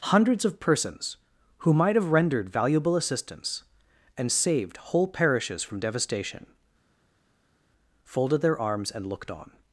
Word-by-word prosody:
Hundreds 220 +3 +5
of 220 -6 -1
persons, - - 0 0.4
who 165 -2 +4
might 175 +7 +4
have 195 -8 +2
rendered 145 - +3
valuable 155 - +2
assistance, 145 - -3 0.5
and 125 -2 -2
saved 160 +3 +2
whole 175 +2 0
parishes 160 -10 0
from 100 - -9
devastation, 110 -2 -4 1.6
folded 130 +4 0
their 160 -2 +2
arms 105 -2 -2
and 95 - -9
looked 100 -1 -9
on. - - -14
155 Hz, 130 wpm, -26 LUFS, 115-170 Hz, 1.6 s, Hundreds